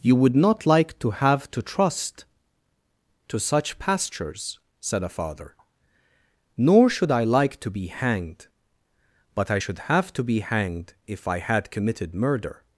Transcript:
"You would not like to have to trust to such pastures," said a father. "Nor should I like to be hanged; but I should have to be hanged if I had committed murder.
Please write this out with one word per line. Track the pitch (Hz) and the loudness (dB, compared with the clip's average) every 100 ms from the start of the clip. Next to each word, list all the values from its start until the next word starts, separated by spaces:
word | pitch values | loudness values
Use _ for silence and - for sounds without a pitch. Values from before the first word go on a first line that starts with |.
"You | 120 | 4
would | 127 131 | 6 6
not | 131 196 220 | 6 4 2
like | 156 160 160 - | 4 4 2 -2
to | 117 | -4
have | 95 135 139 - | 0 2 2 -2
to | - | -10
trust | - - 190 - - - - _ _ _ _ _ _ _ _ _ - | -6 0 0 0 -10 -12 -20 _ _ _ _ _ _ _ _ _ -8
to | - | -6
such | - 151 - - | 0 0 -2 -6
pastures," | - 190 - - 78 90 - - _ _ | -2 -2 -2 -8 -10 -10 -14 -14 _ _
said | - 104 | -6 -4
a | 90 | -4
father. | - 80 76 73 _ _ _ _ _ _ _ _ _ _ - | -6 -8 -8 -18 _ _ _ _ _ _ _ _ _ _ 0
"Nor | 131 208 247 | 6 8 6
should | - 160 | 2 0
I | 120 | 2
like | 113 127 139 - | 4 2 2 -2
to | 113 | -8
be | 101 90 | -6 -8
hanged; | - 127 104 85 82 - _ _ _ _ _ _ _ _ | -4 -2 -2 -6 -14 -20 _ _ _ _ _ _ _ _
but | - 98 | -6 -2
I | 101 | -2
should | - 90 | -4 -10
have | - 165 180 | 0 0 0
to | - | -6
be | 120 110 | -2 -2
hanged | 104 110 95 85 90 _ - | 0 -2 -2 -6 -12 _ -14
if | 101 92 | -10 -6
I | 90 | -6
had | - 110 - | -2 -2 -2
committed | 110 104 113 87 | -4 -4 -4 -8
murder. | 87 127 135 80 - _ | -4 -2 -2 -6 -12 _